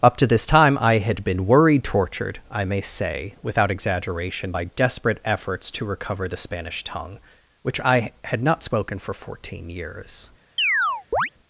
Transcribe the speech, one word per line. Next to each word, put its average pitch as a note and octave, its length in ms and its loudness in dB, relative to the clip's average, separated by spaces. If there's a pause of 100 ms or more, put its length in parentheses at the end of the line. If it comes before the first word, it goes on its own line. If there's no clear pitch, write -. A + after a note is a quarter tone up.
Up B2 140 6
to - 80 6
this C#3 220 6
time D3+ 340 6
I A2+ 160 4
had G2+ 260 -2
been F#2 220 0
worried C#3+ 400 6
tortured, G2 540 -2 (140)
I G#2 100 -2
may G2 180 -2
say, E2 640 0
without G#2+ 280 2
exaggeration F2+ 800 -4
by F2 140 -4
desperate A#2+ 600 0
efforts G2+ 460 -4
to - 160 -6
recover F#2+ 420 -6
the F2+ 80 -6
Spanish - 460 -6
tongue, F2 360 -10 (440)
which - 180 -4
I B2+ 300 2 (140)
had A2+ 180 -4
not D#3+ 200 0
spoken G#2 360 -4
for - 160 -8
fourteen - 560 -12
years. - 580 -6 (1200)